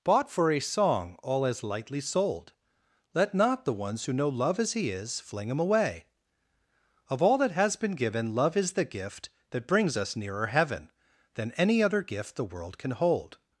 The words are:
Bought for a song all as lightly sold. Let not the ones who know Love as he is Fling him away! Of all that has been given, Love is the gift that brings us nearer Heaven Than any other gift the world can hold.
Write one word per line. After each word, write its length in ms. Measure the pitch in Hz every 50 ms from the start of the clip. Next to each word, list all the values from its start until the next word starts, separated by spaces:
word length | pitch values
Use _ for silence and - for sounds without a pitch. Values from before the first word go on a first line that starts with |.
| _
Bought 280 | - 202 262 285 -
for 200 | - - 170 160
a 80 | 151 143
song 580 | - - - 214 208 180 127 98 87 87 90 -
all 240 | - 127 131 131 135
as 180 | 127 120 - -
lightly 380 | 104 101 107 110 - 135 143
sold. 520 | 139 - - 180 196 185 104 82 - - _ _ _ _ _ _ _ _ _ _ _ _ _
Let 200 | 160 190 - -
not 320 | 190 208 247 262 254 -
the 80 | 143 117
ones 320 | 98 101 101 107 117 -
who 80 | - 131
know 160 | 131 143 147
Love 300 | 135 117 123 156 185 208
as 140 | 226 214 -
he 160 | 233 190 113
is 300 | 92 92 104 117 - -
Fling 300 | - - 107 101 104 113
him 100 | 131 151
away! 460 | 165 185 214 220 202 131 85 - - _ _ _ _ _ _ _ _ _ _ _ _ _ _ _ _ _ _ _ _ _
Of 120 | 139 123
all 160 | 160 202 254
that 140 | 269 277 233
has 240 | 160 175 202 214 208
been 160 | - - 208
given, 420 | 190 135 120 110 101 113 113 113 107
Love 220 | 117 135 151 -
is 180 | 202 196 175 -
the 120 | - 170
gift 440 | - - 101 92 101 - - - - _ _ _ _
that 160 | - 123 117
brings 300 | - 175 214 220 165 120
us 180 | 107 98 - -
nearer 320 | 113 104 98 98 101 110
Heaven 440 | 110 113 151 165 147 113 78 76 - _ _ _ _ _ _ _ _ _
Than 160 | - 110 117
any 320 | - - 180 208 226 226 214
other 180 | 196 202 208
gift 340 | 180 - 104 101 104 - -
the 100 | - 123
world 320 | 90 90 87 85 87 -
can 140 | - - 135
hold. 460 | 123 - 170 175 160 98 76 80 - _ _ _ _ _